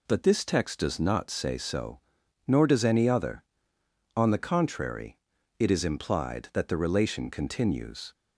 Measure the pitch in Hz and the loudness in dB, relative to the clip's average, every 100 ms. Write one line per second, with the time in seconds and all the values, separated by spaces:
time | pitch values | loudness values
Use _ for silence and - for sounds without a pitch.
0 | - - 190 208 - 147 - - 78 - | 0 2 4 2 2 0 0 -2 -2 0
1 | 85 107 - - 69 64 - 71 57 57 | 0 0 -2 -4 -4 -4 -6 -6 -8 -12
2 | _ _ _ _ - 135 156 131 117 113 | _ _ _ _ 2 4 6 4 4 4
3 | 120 123 67 57 _ _ _ _ _ _ | 4 2 -2 -8 _ _ _ _ _ _
4 | _ - 113 104 - 175 160 - 64 57 | _ 0 2 2 0 0 0 -2 -6 -6
5 | 55 _ _ _ _ _ 107 90 82 73 | -12 _ _ _ _ _ 2 2 0 -4
6 | - 92 64 60 - 101 - 85 82 95 | -2 -2 -2 -8 -6 -6 -2 -2 0 0
7 | 107 - - - 71 - 113 64 57 57 | 0 -2 -8 -6 -6 0 0 0 -6 -14
8 | - _ _ | -18 _ _